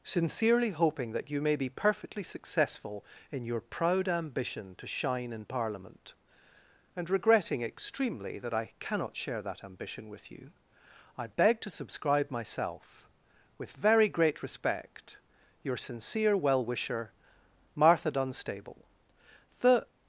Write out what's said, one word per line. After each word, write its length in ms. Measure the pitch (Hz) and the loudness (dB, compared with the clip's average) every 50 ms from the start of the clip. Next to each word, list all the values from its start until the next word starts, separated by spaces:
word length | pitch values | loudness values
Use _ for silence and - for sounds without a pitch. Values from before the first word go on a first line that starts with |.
| _ | _
Sincerely 680 | - - 175 165 156 - - 220 226 233 240 240 226 | -2 0 0 0 0 0 0 2 4 4 4 2 0
hoping 400 | 170 139 170 156 - - 127 113 | 2 2 2 2 2 0 -6 -4
that 180 | 110 113 - 135 | -4 -6 -4 -4
you 120 | 147 143 | -4 -2
may 140 | 147 151 151 | 0 0 0
be 140 | 131 135 127 | 0 0 -4
perfectly 540 | - - - 208 208 - - - - 208 180 | -4 2 2 2 2 2 -10 -12 -10 -10 -10
successful 800 | - - - - - - 165 147 - - - - 107 104 104 _ - - - - _ | -10 -10 -10 -8 -2 2 2 2 2 0 -10 -10 -10 -10 -10 _ -16 -20 -20 -14 _
in 120 | - 131 120 | -8 -6 -4
your 160 | 117 120 113 | -4 -4 -4
proud 480 | - _ - - 170 170 180 190 185 185 | -6 _ -4 -2 0 2 2 0 0 -2
ambition 680 | 175 170 165 151 120 135 123 - - 135 101 95 92 - | -2 -2 -4 -4 -4 -4 -4 -4 -6 -8 -10 -12 -14 -14
to 80 | - | -12
shine 480 | 120 - - - 139 127 127 123 120 117 | -10 -6 -4 -2 -2 -2 -2 -4 -6 -8
in 100 | 110 107 | -8 -8
Parliament, 720 | - 131 127 113 110 104 95 92 - - _ _ - - _ _ _ _ _ _ _ _ - _ _ _ _ _ _ _ | -6 -4 -2 -2 -2 -4 -8 -10 -16 -18 _ _ -20 -20 _ _ _ _ _ _ _ _ -20 _ _ _ _ _ _ _
and 140 | 180 170 165 | -8 -2 -2
regretting 520 | 190 190 - 220 226 208 - - 156 120 | -2 2 6 6 6 6 6 0 -4 -2
extremely 760 | 120 110 _ - - - - - 269 240 156 107 98 95 98 104 | -2 -6 _ -10 -12 -10 -4 -2 -2 -2 -2 -4 -6 -8 -8 -6
that 160 | 92 120 117 | -6 -2 -2
I 160 | 110 113 - _ _ | -2 -4 -4 _ _
cannot 360 | - - 214 190 131 107 - | -6 -4 -4 -2 -4 -4 -6
share 260 | - - 151 123 110 | -8 -6 -6 -6 -4
that 220 | 98 101 92 - - | -4 -6 -8 -8 -12
ambition 440 | 98 92 92 110 95 - - 110 107 | -14 -10 -10 -10 -10 -10 -12 -12 -12
with 240 | 104 101 - - | -14 -16 -14 -16
you, 180 | - - - 147 _ _ _ _ _ _ _ - - - - - _ - | -16 -16 -16 -18 _ _ _ _ _ _ _ -20 -20 -20 -20 -16 _ -8
I 80 | 120 | -8
beg 340 | 110 _ - 170 214 233 226 | -6 _ 4 6 6 6 4
to 80 | - 202 | -4 -10
subscribe 600 | - - 127 110 - - - 147 143 143 143 - | -8 -10 -10 -10 -10 -4 2 4 4 4 2 0
myself, 800 | 135 120 113 - - - 110 90 85 - - - - - - _ _ _ _ _ _ _ _ _ _ _ | -4 -6 -4 -4 -4 -2 -2 -4 -4 -8 -16 -20 -20 -20 -20 _ _ _ _ _ _ _ _ _ _ _
with 180 | 127 - - | -12 -12 -8
very 320 | 135 156 208 226 220 214 196 | 0 4 6 6 6 6 4
great 340 | 143 165 165 156 - - | 4 4 4 4 4 0
respect, 760 | - 127 - - - 131 104 95 - - _ - _ - - - _ _ _ _ _ _ _ _ | -6 -6 -6 -2 0 0 0 0 -6 -14 _ -20 _ -20 -20 -20 _ _ _ _ _ _ _ _
Your 140 | _ 139 127 | _ -4 -4
sincere 640 | 120 - - 123 113 - - - 220 214 214 208 190 | -4 -4 -8 -8 -6 -4 -4 -2 2 2 4 2 4
well 260 | 143 139 135 131 120 | 4 4 4 4 2
wisher, 480 | 113 123 - - - 127 113 113 110 _ _ _ _ _ _ _ _ _ _ _ _ _ | 0 -2 -4 -2 -4 -4 -4 -4 -8 _ _ _ _ _ _ _ _ _ _ _ _ _
MARTHA 360 | 151 147 160 170 - - 160 | 6 8 8 8 6 2 -2
DUNSTABLE. 760 | 139 139 135 131 127 - - - 101 101 104 - - - - _ _ _ _ _ _ _ _ - - - _ _ _ - | 0 0 -2 -2 -4 -6 -6 -6 -6 -6 -10 -14 -16 -16 -20 _ _ _ _ _ _ _ _ -20 -20 -20 _ _ _ 2
The 260 | - 247 254 220 - _ _ _ _ | 4 6 6 6 2 _ _ _ _